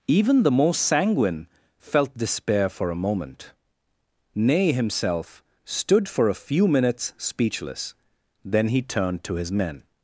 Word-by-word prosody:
Even 220 Hz, -, +5 dB
the 190 Hz, -, +4 dB
most 145 Hz, +7 st, +3 dB
sanguine 145 Hz, -, +1 dB, 0.3 s
felt 140 Hz, -3 st, -1 dB
despair 105 Hz, -3 st, 0 dB
for 90 Hz, -, -4 dB
a -, -, -5 dB
moment. 90 Hz, -6 st, -5 dB, 0.8 s
Ney 150 Hz, -, +3 dB
himself 105 Hz, -, -3 dB, 0.2 s
stood 200 Hz, +1 st, +1 dB
for 110 Hz, -, +2 dB
a 100 Hz, -, -1 dB
few 180 Hz, +9 st, +1 dB
minutes 125 Hz, -6 st, +1 dB
speechless, 115 Hz, -4 st, -4 dB, 0.5 s
then 110 Hz, +3 st, +1 dB
he 130 Hz, +3 st, +1 dB
turned 95 Hz, -8 st, -3 dB
to 95 Hz, -, -5 dB
his 85 Hz, +1 st, -5 dB
men. 85 Hz, -9 st, -3 dB
115 Hz, 135 wpm, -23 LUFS, 95-145 Hz, 0.8 s, Even